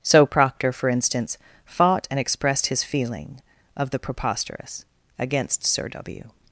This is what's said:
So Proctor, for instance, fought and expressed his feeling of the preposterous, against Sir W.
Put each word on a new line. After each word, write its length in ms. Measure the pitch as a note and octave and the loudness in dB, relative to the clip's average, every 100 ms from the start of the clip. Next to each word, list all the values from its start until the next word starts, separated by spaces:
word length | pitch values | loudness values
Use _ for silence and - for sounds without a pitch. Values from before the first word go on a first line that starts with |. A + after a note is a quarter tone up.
So 220 | - D#3 | 8 6
Proctor, 460 | C#3+ D3+ C3+ - C3+ | 8 4 2 2 -4
for 180 | B2+ C3 | 0 0
instance, 480 | B2 - B2+ A2+ - - - - | 0 0 -2 -4 -10 -16 -20 -14
fought 420 | - F3+ F#3+ - | 4 4 4 0
and 100 | C#3 | -4
expressed 480 | B2+ - C#3+ C#3 - | -2 0 0 0 0
his 160 | C3 | -2
feeling 580 | - C#3+ A#2+ G2 D2+ C3+ _ _ _ - | -2 -2 -2 -6 -10 -16 _ _ _ -4
of 140 | C3+ | -2
the 100 | C3 | -2
preposterous, 840 | - C3 B2 G#2 - G1+ - - - _ _ - | -6 -4 -2 -2 -6 -10 -12 -16 -18 _ _ -8
against 460 | B2+ C#3 G2 - - | -2 -2 0 -2 -2
Sir 220 | - - | -2 -4
W. 400 | - - - A2 _ _ | -8 -10 -12 -14 _ _